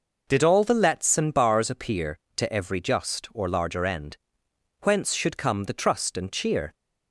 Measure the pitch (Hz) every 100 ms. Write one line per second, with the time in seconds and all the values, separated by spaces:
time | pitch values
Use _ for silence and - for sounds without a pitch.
0 | _ _ _ 135 156 190 214 233 180 143
1 | - - 156 139 117 110 113 127 - 95
2 | 76 76 _ - 117 107 90 95 85 113
3 | - - - 117 92 90 85 90 92 85
4 | 73 - _ _ _ _ _ _ - 202
5 | 156 - - - 135 104 98 - 214 -
6 | - - 92 - 226 139 76 _ _ _
7 | _